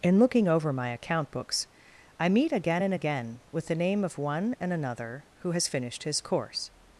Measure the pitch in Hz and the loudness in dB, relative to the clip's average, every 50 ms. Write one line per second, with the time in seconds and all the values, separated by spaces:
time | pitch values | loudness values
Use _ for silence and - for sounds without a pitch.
0 | - 175 185 196 240 254 - 240 214 175 160 165 156 156 135 127 123 123 120 - | 6 6 8 8 6 6 6 4 4 4 4 2 2 0 -2 -2 -2 -4 -6 -6
1 | - - 165 165 147 - - 131 123 - - - - - - - - - - - | -4 -2 -2 -2 -2 -4 -8 -10 -6 -4 -4 -4 -4 -6 -12 -20 -20 -20 -20 -20
2 | - - - - 165 180 190 233 294 330 285 202 151 170 165 175 196 196 185 170 | -20 -20 -6 0 2 4 4 4 4 2 0 0 0 0 0 2 2 0 0 0
3 | - 151 147 135 117 113 113 120 - - - 165 - - 165 160 175 185 202 208 | 0 -2 -2 -2 -4 -6 -10 -12 -16 -8 -8 -6 -4 -2 -2 0 0 0 2 0
4 | 196 170 - - 143 147 147 160 196 233 247 - 175 180 180 165 147 127 120 - | 0 -2 -2 -4 -4 -2 -2 -2 -2 -2 -4 -2 -2 -2 -2 -2 -2 -4 -4 -6
5 | 117 113 120 143 - - _ _ - 180 170 175 170 - - 139 123 120 - - | -8 -10 -10 -14 -16 -20 _ _ -4 -2 0 0 -2 0 -2 -4 -4 -4 -8 -8
6 | - 151 147 - - - 190 151 110 - - - - - - - - - - | -6 -4 -4 -4 -2 -2 -2 -2 -2 -4 -8 -10 -10 -10 -14 -20 -20 -20 -20